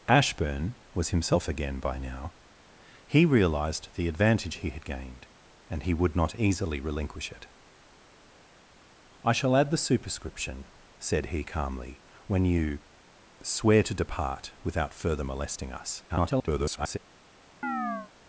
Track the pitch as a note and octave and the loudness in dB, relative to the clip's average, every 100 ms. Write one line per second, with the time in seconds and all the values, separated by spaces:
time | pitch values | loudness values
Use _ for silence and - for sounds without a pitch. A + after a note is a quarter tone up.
0 | - C3+ C3 - D2+ C#2+ E2+ B2+ - - | 6 4 4 -2 -2 -2 -4 -6 -6 -4
1 | E2 F2 - F2 - D2 C#2+ C2+ C2+ B1+ | 0 0 2 0 0 -4 -4 -2 -4 -4
2 | C2 B1+ D2 - - - - - - - | -8 -8 -12 -14 -20 -20 -20 -20 -20 -20
3 | - C#3+ E3+ B2+ F2+ D2+ D#2 D#2+ - - | 2 4 6 6 6 2 -2 -4 -8 -4
4 | E2+ D#2+ G#2+ A2 F2 - F2 - - C2+ | -2 4 4 4 0 -6 -6 -6 -8 -10
5 | C2 B1 - - - - - E2 F2+ D#2+ | -10 -16 -20 -20 -20 -20 -10 -6 -2 2
6 | F2 E2 D#2+ - G#2 F2+ E2+ D2 D2+ D2+ | 2 2 0 2 0 2 -2 -4 -4 -4
7 | C#2+ - - - - - - - - - | -6 -8 -12 -12 -20 -20 -20 -20 -20 -20
8 | - - - - - - - - - - | -20 -20 -20 -20 -20 -20 -20 -20 -20 -20
9 | - - A#2+ A#2 C3 C3 D3 D#3+ - B2 | -20 -2 0 2 4 4 4 0 2 2
10 | - - - - - C2 C#2 - - - | 2 -10 -10 -8 -10 -10 -14 -20 -20 -14
11 | - D#2+ C2+ D#2 C#2+ E2+ C#2 C2 B1 C2+ | -2 -2 0 -4 -4 -4 -4 -6 -10 -16
12 | - - - F#2+ F#2 E2+ D#2 C#2+ - - | -20 -20 -2 2 4 4 2 -4 -12 -20
13 | - - - - - - A2 G#2+ - F#2 | -20 -20 -20 -16 -10 0 6 6 4 -2
14 | F2 - C#2+ C2+ - - F2 E2 D2 - | -4 -2 -4 -6 -12 -8 -4 -2 -4 -2
15 | F2 D2 C2+ C2+ C#2 - C2+ B1+ - - | -2 -2 -4 -4 -6 -8 -10 -10 -10 -12
16 | - - E2+ C3 - D2+ D#2 - - - | -4 -2 0 0 0 -2 -2 -4 -6 -8
17 | - - - - - - - - - - | -12 -20 -20 -20 -20 -8 -6 -4 -4 -6
18 | F#2+ - | -10 -20